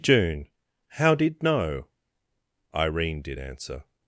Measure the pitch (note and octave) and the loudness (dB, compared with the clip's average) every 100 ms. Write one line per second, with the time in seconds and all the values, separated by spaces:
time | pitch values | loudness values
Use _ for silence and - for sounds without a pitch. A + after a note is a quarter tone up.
0 | C#3+ B2+ E2+ D2+ C#2+ _ _ _ _ - | 6 4 4 -2 -10 _ _ _ _ 0
1 | D#3+ D#3 D#3 D#3 D#3+ D3 E2 C#2 - _ | 2 4 0 0 0 0 0 -4 -8 _
2 | _ _ _ _ _ _ _ E2 D#2+ D#2+ | _ _ _ _ _ _ _ -2 0 0
3 | E2 D#2 C#2+ C2 C2+ B1+ - B1+ - _ | -2 -4 -8 -10 -12 -14 -12 -14 -14 _